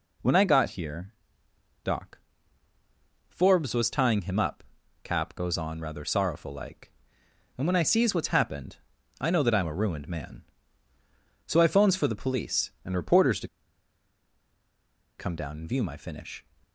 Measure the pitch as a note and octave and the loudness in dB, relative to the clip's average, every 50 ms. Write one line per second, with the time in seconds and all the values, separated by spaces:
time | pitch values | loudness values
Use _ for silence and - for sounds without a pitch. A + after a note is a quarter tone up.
0 | _ _ _ _ - B2 C#3+ F#3 G#3 E3+ D3+ C3+ A2 - - - E2 D2 D2+ E2 | _ _ _ _ 0 2 4 4 4 6 4 4 4 0 -4 -6 -6 -6 -6 -8
1 | F#2 G2 _ _ _ _ _ _ _ _ _ _ _ _ _ _ _ G2 E2+ - | -10 -12 _ _ _ _ _ _ _ _ _ _ _ _ _ _ _ -4 -4 -4
2 | - _ - _ _ _ _ _ _ _ _ _ _ _ _ _ _ _ _ _ | -4 _ -20 _ _ _ _ _ _ _ _ _ _ _ _ _ _ _ _ _
3 | _ _ _ _ _ _ _ - F3 F#3+ F#3+ F3 D#3 B2+ - A#2+ A2+ - - - | _ _ _ _ _ _ _ 2 4 6 6 4 2 0 0 0 -2 0 0 2
4 | C3 A#2+ A2 G#2 E2+ F#2+ F2+ G#2 F#2+ D#2 - _ - - - _ _ _ _ _ | 2 2 2 0 0 0 0 0 0 0 -2 _ -20 -20 -20 _ _ _ _ _
5 | _ - F2 E2 D#2 - - - F2+ F2+ E2+ F2+ D#2+ D#2+ D#2+ E2 D#2+ D#2 D#2 D#2+ | _ -4 -2 -2 -2 -4 -6 -6 -4 -2 -2 -2 -4 -4 -6 -6 -6 -6 -6 -8
6 | D2 - - G#2 G2 F2+ D2+ - - D2 C#2+ C#2 - - - _ - _ _ _ | -8 -2 0 0 0 0 -2 -4 -8 -10 -8 -8 -10 -12 -12 _ -20 _ _ _
7 | _ _ _ _ _ _ _ _ _ _ _ - C3+ E3+ F#3 F3+ D#3+ - - A3+ | _ _ _ _ _ _ _ _ _ _ _ -4 -2 0 0 0 0 2 2 2
8 | A#3+ A3+ - F3 - - - D3+ B2 - D2+ C#2 C2 - - _ _ _ _ _ | 0 2 0 -2 -2 0 0 0 0 0 -4 -8 -8 -12 -14 _ _ _ _ _
9 | _ _ _ _ - D#3+ F#3 E3+ C#3 A#2+ A2 G2+ F2 D#2+ D2+ F2 G#2+ - E2+ D2+ | _ _ _ _ -2 0 2 2 4 4 2 2 0 0 0 0 -2 -2 -2 -4
10 | C#2+ D#2 F2 D#2+ C2+ - - B1+ - _ _ _ _ _ _ _ _ _ _ _ | -6 -6 -6 -6 -6 -10 -14 -18 -18 _ _ _ _ _ _ _ _ _ _ _
11 | _ _ _ _ _ _ _ _ _ - - E3 E3+ E3 - G3 G#3 G3+ F3+ - | _ _ _ _ _ _ _ _ _ 0 4 4 4 6 6 4 4 4 4 2
12 | D#3 B2 A2+ - - C3 B2+ A2+ C#2 - - - - - _ _ _ F#2+ F#2 F2+ | 0 0 0 -2 -2 -2 -2 -2 -4 -2 -4 -6 -6 -6 _ _ _ -2 -2 -2
13 | E2+ - F3+ F#3 F3 C3+ G2+ - - - _ _ _ _ _ _ _ _ _ _ | 2 4 4 6 6 4 2 0 -4 -10 _ _ _ _ _ _ _ _ _ _
14 | _ _ _ _ _ _ _ _ _ _ _ _ _ _ _ _ _ _ _ _ | _ _ _ _ _ _ _ _ _ _ _ _ _ _ _ _ _ _ _ _
15 | _ _ _ - - F#2 F2 D#2 D2+ C#2+ D2+ D#2 E2 E2 A#2+ C3+ A2+ D#2+ C#2+ - | _ _ _ -6 -4 -4 -4 -4 -6 -6 -6 -8 -6 -4 -2 -2 -2 -2 -4 -8
16 | - F2 D2+ - - - - - _ _ _ _ _ _ | -10 -10 -10 -8 -10 -12 -14 -16 _ _ _ _ _ _